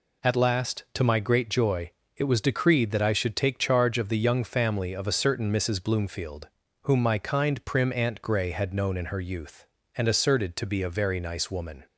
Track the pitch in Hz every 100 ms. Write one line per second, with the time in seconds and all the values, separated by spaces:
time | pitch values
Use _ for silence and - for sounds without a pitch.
0 | _ _ 127 123 123 123 123 - - -
1 | 123 110 104 120 110 127 110 90 87 _
2 | _ _ 143 120 143 - 170 156 110 107
3 | 107 104 117 - 139 127 - 123 123 117
4 | 101 113 113 123 113 127 113 104 92 92
5 | 98 - 139 131 107 104 - 101 107 110
6 | 101 - 80 73 - _ _ _ - 131
7 | 117 110 - 143 147 135 - 131 127 123
8 | 117 107 - 104 90 87 98 98 98 92
9 | 85 98 90 90 76 - _ _ _ -
10 | 113 104 - 131 95 - 104 98 92 87
11 | 98 92 85 85 - 92 82 69 -